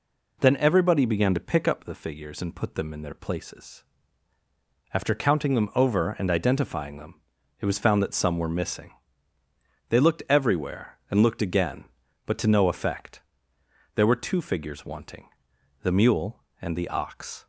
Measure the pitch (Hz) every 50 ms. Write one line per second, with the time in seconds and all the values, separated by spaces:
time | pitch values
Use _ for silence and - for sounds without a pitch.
0 | _ _ _ _ _ _ _ _ - 131 139 - 143 151 160 185 175 180 165 147
1 | 131 113 113 98 104 98 92 87 - - - 165 160 165 - - - - 82 -
2 | - 80 76 76 76 76 73 - 90 85 - - - - _ - 80 78 76 76
3 | 76 73 - _ - - 90 80 - - - - - - - - _ _ _ _
4 | _ _ _ _ _ _ _ _ _ _ _ _ _ _ _ _ _ _ - 95
5 | - - 104 - - 143 151 147 - 139 135 120 107 101 - 131 131 131 110 92
6 | 82 95 107 - 101 90 87 85 - 123 131 131 135 - - 85 76 76 73 73
7 | 73 78 - _ _ _ _ _ _ _ _ _ - 101 98 - - 113 104 101
8 | - - - - - 95 85 85 85 82 82 87 87 - - - 71 - - _
9 | _ _ _ _ _ _ _ _ _ _ _ _ _ _ _ _ _ _ 110 123
10 | 139 165 165 - - - 139 147 135 123 95 82 71 71 - - - - - _
11 | _ _ 104 101 110 117 107 - 110 92 90 98 90 - - - - _ _ _
12 | _ _ _ _ _ - 107 - - 110 107 104 98 90 85 - - 90 76 -
13 | _ - - - _ _ _ _ _ _ _ _ _ _ _ _ _ _ _ -
14 | 107 110 123 120 - - - 180 - - 95 82 76 76 73 - - - 76 78
15 | 78 - - - - _ _ _ _ _ _ _ _ _ _ _ - 92 90 95
16 | 110 123 104 80 80 107 - _ _ _ _ _ - 87 82 87 85 - - 78
17 | 73 - - _ - - - - -